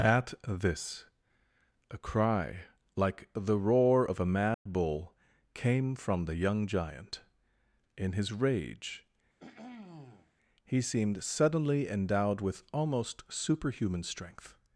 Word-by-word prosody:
At 115 +2 +5
this, 95 -5 -2 0.9
a - - -10
cry 110 -5 0 0.3
like 95 -1 0
the 105 -1 +1
roar 125 +5 +6
of 95 -7 -1
a 90 0 +1
mad 105 +1 0
bull 85 -2 -2 0.4
came 130 +2 +1
from 100 -8 -1
the 80 0 -4
young 100 +3 +1
giant. 85 -6 -4 0.8
In 95 -1 -2
his 105 +2 -1
rage, 125 - -2 1.6
he 130 0 +1
seemed 110 -6 0
suddenly 150 -3 +3
endowed 100 0 +1
with 95 -1 -3
almost 135 -6 -1
superhuman 115 - -1
strength. - - -10
105 Hz, 110 wpm, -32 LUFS, 95-125 Hz, 1.6 s, roar